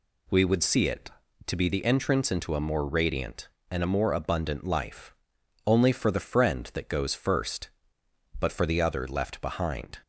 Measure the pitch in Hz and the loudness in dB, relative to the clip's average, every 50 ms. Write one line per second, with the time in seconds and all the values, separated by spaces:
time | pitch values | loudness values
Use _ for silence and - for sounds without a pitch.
0 | _ _ _ _ _ - 101 92 95 87 95 87 - - - 139 92 69 62 - | _ _ _ _ _ 2 4 4 6 4 4 0 2 2 2 2 2 2 -2 -4
1 | - - - _ _ _ _ _ - - - 85 92 87 92 98 - 117 131 135 | -10 -20 -20 _ _ _ _ _ -8 -6 0 0 2 2 2 0 0 2 0 2
2 | - - 135 135 135 - 95 87 - - 78 73 76 78 78 78 73 71 73 82 | 2 0 0 0 0 0 -2 -2 -2 -2 -2 -2 0 0 0 0 -2 0 2 2
3 | 82 82 71 65 64 55 57 - - - _ _ _ _ 92 87 87 87 98 101 | 2 2 0 -2 -6 -8 -10 -14 -18 -20 _ _ _ _ -4 -2 0 0 2 2
4 | 107 104 71 78 78 - 85 82 82 78 76 69 - 92 85 73 60 52 - - | 2 0 0 -2 0 0 0 0 0 -2 -4 -4 -2 -2 -2 -2 -2 -6 -12 -18
5 | - - _ _ _ _ _ _ _ _ _ _ _ 107 113 117 123 127 123 - | -20 -20 _ _ _ _ _ _ _ _ _ _ _ 4 4 6 6 4 2 2
6 | - 110 92 98 - - - 120 127 101 69 64 57 - - 80 - _ 82 73 | 0 0 0 0 -4 0 2 2 2 2 0 -2 -8 -8 -8 -10 -6 _ -2 -2
7 | 69 67 - - - 95 92 67 52 - - - - - _ _ _ _ _ _ | -2 -2 -6 -4 -2 0 0 0 0 -4 -8 -10 -12 -16 _ _ _ _ _ _
8 | _ _ _ _ _ _ - - 92 82 - - 90 78 82 85 82 82 - 67 | _ _ _ _ _ _ -6 -2 -2 -2 0 0 0 2 2 2 2 0 0 -2
9 | 64 67 67 71 67 - - - - 67 - - 92 80 67 57 - - - - | -6 -4 -4 -4 -4 -4 -8 -8 -8 -8 -4 -2 -2 -2 -2 -4 -8 -12 -14 -18
10 | _ | _